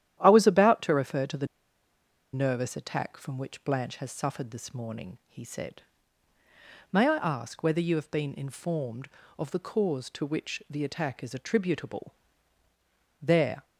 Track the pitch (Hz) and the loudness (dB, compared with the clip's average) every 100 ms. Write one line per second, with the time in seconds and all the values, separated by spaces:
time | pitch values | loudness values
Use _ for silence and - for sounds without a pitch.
0 | _ _ 185 220 208 185 208 226 - 147 | _ _ 8 10 8 8 6 4 2 0
1 | 131 143 135 139 139 _ _ _ _ _ | 0 -2 -4 -4 -6 _ _ _ _ _
2 | _ _ _ 131 135 123 123 - - 147 | _ _ _ 0 0 2 -2 -6 -4 -4
3 | - - - 131 135 - - 131 120 - | -4 -10 -10 -8 -10 -8 -2 -2 -2 -8
4 | 131 - 143 - 120 120 - 127 113 110 | -12 -6 -6 -6 -10 -10 -12 -10 -8 -10
5 | - - _ - 117 - - - _ _ | -12 -16 _ -16 -12 -10 -10 -12 _ _
6 | _ _ _ _ _ - - - _ 185 | _ _ _ _ _ -20 -20 -20 _ 2
7 | 269 311 170 131 120 - 160 156 170 160 | 4 2 -2 -4 -8 -2 0 0 0 -2
8 | - 151 147 - 139 - 175 165 127 113 | -2 -4 -4 -6 -10 -8 -4 -4 -4 -8
9 | - - - - 151 180 - 220 196 135 | -14 -20 -20 -10 -6 -6 -4 -2 0 -2
10 | - - 143 156 - - - 147 143 - | -6 -8 -4 -4 -6 -12 -10 -6 -6 -4
11 | 147 - 123 127 - 226 180 151 - - | -4 -4 -10 -10 0 0 2 -2 -4 -10
12 | - _ _ _ _ _ _ _ _ _ | -12 _ _ _ _ _ _ _ _ _
13 | _ _ 143 170 127 - _ | _ _ 2 4 4 -2 _